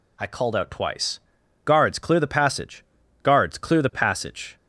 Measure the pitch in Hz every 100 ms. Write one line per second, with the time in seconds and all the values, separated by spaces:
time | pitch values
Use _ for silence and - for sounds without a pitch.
0 | _ _ 101 - 120 107 90 - 92 -
1 | - - _ _ _ _ - 151 123 -
2 | - 165 143 147 143 - - - _ _
3 | _ _ - 139 87 - - 165 131 -
4 | 110 95 - - - -